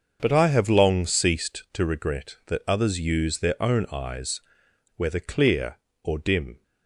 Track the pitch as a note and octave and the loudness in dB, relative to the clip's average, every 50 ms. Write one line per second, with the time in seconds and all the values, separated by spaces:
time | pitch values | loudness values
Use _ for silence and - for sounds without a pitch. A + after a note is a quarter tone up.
0 | _ _ _ _ - A#2 C#3 D#3 E3+ E3 C#3 B2 G2+ G#2 A2 G2 G2 F#2+ F#2+ F#2 | _ _ _ _ -2 2 2 4 2 4 2 2 2 4 6 6 6 6 4 2
1 | F2 E2 - - - F2+ E2 D#2 - - - - - _ - - F#2 D#2+ D#2+ D#2 | 0 0 -2 2 2 2 0 0 -4 -10 -12 -14 -20 _ -4 -4 -2 -2 -2 -4
2 | - D#2 D2 C2+ - - - _ _ - F2 - _ - G2 G2+ A#2 A2 F#2 F2 | -4 -6 -6 -6 -8 -14 -20 _ _ -6 -6 -6 _ -2 -2 0 0 -2 -2 -2
3 | E2 E2 E2 D#2+ D#2+ D#2+ - - - E2+ - _ A2 A#2 B2 A#2 - - D2 C#2 | -2 0 0 0 0 -2 -2 -2 -2 -2 -2 _ -2 0 0 -2 -2 -4 -8 -8
4 | C2 B1+ B1+ B1+ B1 - - - _ _ _ _ _ _ _ _ _ _ _ - | -8 -8 -10 -10 -8 -8 -10 -10 _ _ _ _ _ _ _ _ _ _ _ -4
5 | F2 D#2 D#2+ F2 - - - - C#3+ B2+ F2 C#2 B1+ A#1+ - _ _ _ _ _ | -4 -4 -4 -6 -8 -6 0 2 2 2 2 2 -2 -8 -10 _ _ _ _ _
6 | _ - D#2 D#2 - G2 G2 F2 C#2 B1 A1+ _ _ _ _ _ _ | _ -6 -6 -4 0 0 0 0 -2 -6 -14 _ _ _ _ _ _